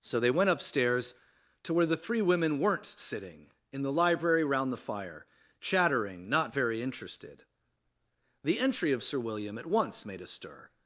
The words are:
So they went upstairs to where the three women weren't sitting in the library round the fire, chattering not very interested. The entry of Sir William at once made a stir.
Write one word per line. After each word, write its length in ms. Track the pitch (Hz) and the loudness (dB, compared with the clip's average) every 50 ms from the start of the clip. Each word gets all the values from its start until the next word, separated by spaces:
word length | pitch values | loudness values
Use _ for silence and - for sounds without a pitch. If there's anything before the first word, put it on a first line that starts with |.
So 180 | - - - 117 | -6 -2 0 2
they 120 | 117 123 | 4 4
went 180 | 127 165 196 190 | 4 4 4 4
upstairs 640 | 175 - - - - 143 123 120 123 127 120 - - - _ _ _ _ _ _ _ _ - | 2 2 -2 -2 0 2 2 2 2 0 -2 -4 -8 -12 _ _ _ _ _ _ _ _ -6
to 100 | - 165 | 0 2
where 120 | 170 170 | 2 4
the 120 | 160 160 | 4 2
three 240 | 156 - - 233 226 | -2 -2 -2 0 2
women 380 | 208 175 180 175 165 160 151 135 | 4 4 4 4 2 0 2 2
weren't 260 | 160 208 190 - - | 2 2 2 0 -4
sitting 640 | - - - - - 127 107 95 90 80 76 76 _ _ _ _ _ | -8 -4 -2 -2 -2 -2 -4 -8 -10 -14 -16 -20 _ _ _ _ _
in 120 | - 139 139 | -6 -4 -4
the 80 | 139 | -2
library 520 | 139 160 175 175 170 143 160 170 165 165 156 | 2 2 4 4 2 2 2 2 2 2 2
round 300 | 143 139 131 135 131 123 | 2 2 0 0 0 -2
the 40 | |
fire, 480 | 113 - - 110 101 98 90 78 78 - _ _ _ _ _ _ _ | -4 -4 -6 -4 -4 -4 -8 -10 -14 -18 _ _ _ _ _ _ _
chattering 680 | - - 196 185 175 165 143 120 104 98 92 87 90 | -4 0 2 4 4 4 4 2 0 -2 -6 -10 -4
not 260 | 101 135 160 156 120 117 | -2 0 0 0 0 -2
very 280 | 139 127 117 113 113 | 0 0 0 0 -2
interested. 640 | 120 131 123 - 104 - - - - - 71 - - _ _ _ _ _ _ _ _ _ _ _ _ _ _ _ _ _ _ _ - | -4 -4 -6 -6 -10 -10 -10 -10 -12 -16 -16 -20 -20 _ _ _ _ _ _ _ _ _ _ _ _ _ _ _ _ _ _ _ 0
The 160 | 139 202 254 | 0 2 4
entry 320 | 247 269 - - - 151 | 2 2 2 2 2 2
of 120 | 135 120 - | 2 2 0
Sir 160 | - - 131 | -2 -2 -2
William 400 | 117 113 107 107 104 104 104 113 | -2 -2 -4 -4 -6 -6 -8 -8
at 80 | 147 | -4
once 380 | 170 185 226 202 220 - - - | 0 2 2 2 2 -2 -6 -6
made 160 | 104 190 180 | -6 -8 -6
a 60 | 180 | -6
stir. 440 | - - - - 82 - - - - _ _ _ | -6 -6 -6 -8 -12 -14 -16 -20 -20 _ _ _